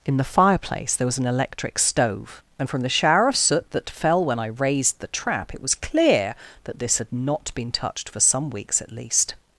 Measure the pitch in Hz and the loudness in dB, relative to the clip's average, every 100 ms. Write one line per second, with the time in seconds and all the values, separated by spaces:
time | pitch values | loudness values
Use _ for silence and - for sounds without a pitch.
0 | - 135 135 - 190 185 - - - - | 0 0 2 4 6 4 0 -6 -4 -2
1 | 123 127 123 127 135 - 117 - - - | 0 0 0 0 -2 -4 -6 0 0 2
2 | 120 104 113 - _ - 135 139 127 - | 2 0 -10 -18 _ -6 -4 -2 0 2
3 | 160 170 247 254 - 151 - - - - | 4 6 4 2 2 2 0 -6 -6 -2
4 | 156 175 160 117 113 117 139 139 127 - | 2 2 2 -2 -4 -2 0 2 0 -2
5 | - - - 139 - - 135 - - 302 | -8 -6 -4 -4 -6 -8 -4 -4 0 4
6 | 330 147 98 117 - - - - 120 - | 4 4 0 -6 -16 -16 -14 -8 -2 -2
7 | 113 120 131 147 - - 120 - - - | -2 -4 -2 -4 -6 -8 -6 -4 -6 -8
8 | - 107 - 131 151 104 107 - - 117 | -10 0 0 0 -4 -8 -4 -4 -4 -14
9 | 117 - - - _ | -4 -2 -2 -6 _